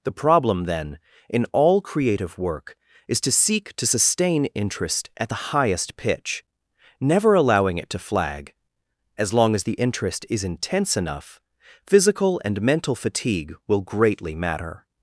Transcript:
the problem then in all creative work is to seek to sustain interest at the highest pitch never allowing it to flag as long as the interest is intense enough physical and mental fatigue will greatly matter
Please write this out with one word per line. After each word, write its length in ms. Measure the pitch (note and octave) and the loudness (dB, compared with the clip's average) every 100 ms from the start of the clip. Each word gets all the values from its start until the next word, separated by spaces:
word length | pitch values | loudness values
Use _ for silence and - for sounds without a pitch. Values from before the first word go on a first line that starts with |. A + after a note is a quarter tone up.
the 80 | - | -8
problem 540 | - D3 E3 A#2+ F#2 | -2 2 4 4 0
then 340 | F2 E2 D2+ D2 _ _ _ | -2 -4 -6 -12 _ _ _
in 160 | A#2 A#2 | -2 0
all 300 | - D#3 G3 | 2 4 2
creative 560 | - D#3 B2+ G2+ F2+ - | -2 -2 0 0 -4 -4
work 380 | F2+ D2+ - - _ _ - | -6 -6 -12 -20 _ _ -6
is 140 | A#2 | -4
to 100 | C#3 | 0
seek 440 | - - G#3+ - | 0 2 0 -4
to 100 | - | -6
sustain 600 | A#2 A#2 - - F3+ D#3+ C#3+ | -2 2 0 2 0 2 0
interest 540 | - G#2 - E2 - - - | -2 -4 -4 -4 -4 -8 -8
at 140 | A2 | -6
the 240 | G#2+ - | -6 -2
highest 440 | D3 B2 F2 - - | 0 0 0 -4 -6
pitch 480 | A#2 F2 - - _ _ _ _ _ _ | -4 -4 -4 -10 _ _ _ _ _ _
never 320 | C3+ F3+ A3 | 2 4 4
allowing 440 | G3 C3+ G#2 F#2+ E2+ | 4 6 4 2 -2
it 120 | - | -6
to 100 | F#2 | -10
flag 540 | - G2+ D2+ D2 C#2+ _ _ _ _ _ _ - | -2 -2 -2 -6 -14 _ _ _ _ _ _ -6
as 160 | G#2 | 0
long 220 | A#2 A2+ | 4 4
as 80 | G#2+ | 2
the 100 | - | -2
interest 520 | - B2 - G2 - - | -2 -2 -2 -6 -6 -6
is 140 | A2 | -4
intense 520 | F#2+ E2 - F#3 G3 | -4 -6 -4 -2 0
enough 460 | G#2+ E2+ C#2+ - - _ _ - - | -2 -2 -6 -12 -20 _ _ -20 -20
physical 560 | - G3 F#3 G3 G3 F3+ | 4 4 4 2 -2 0
and 160 | G#2 G2+ | -2 0
mental 340 | A#2 D3+ - | 2 0 0
fatigue 600 | A#2+ A2 - C3 F#2 D2+ E2 - | -4 -4 -4 -2 -2 -4 -14 -2
will 140 | G2+ | -2
greatly 540 | F#2 G#2 A2+ G2+ E2 | 0 2 2 2 -8
matter 500 | D#2 F2 D#2+ E2+ - _ _ | -4 -4 -4 -8 -12 _ _